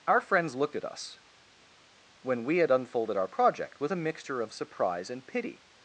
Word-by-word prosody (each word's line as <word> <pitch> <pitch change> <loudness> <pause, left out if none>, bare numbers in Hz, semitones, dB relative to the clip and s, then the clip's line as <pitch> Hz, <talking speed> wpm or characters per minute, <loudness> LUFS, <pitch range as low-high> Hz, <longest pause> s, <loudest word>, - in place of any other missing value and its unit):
Our 240 - +7
friends 175 - +2
looked 145 +3 -1
at - - -5
us, - - -9 1.0
when 125 -2 -1
we 160 +7 +2
had 165 -2 +5
unfolded 125 -5 +2
our 95 -1 0
project, 245 - +2
with 145 +6 -1
a 180 -3 -2
mixture 155 -5 -3
of 110 -1 -7
surprise 90 +3 -3
and 130 +1 -9
pity. 245 +6 -6
145 Hz, 185 wpm, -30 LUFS, 120-175 Hz, 1.0 s, Our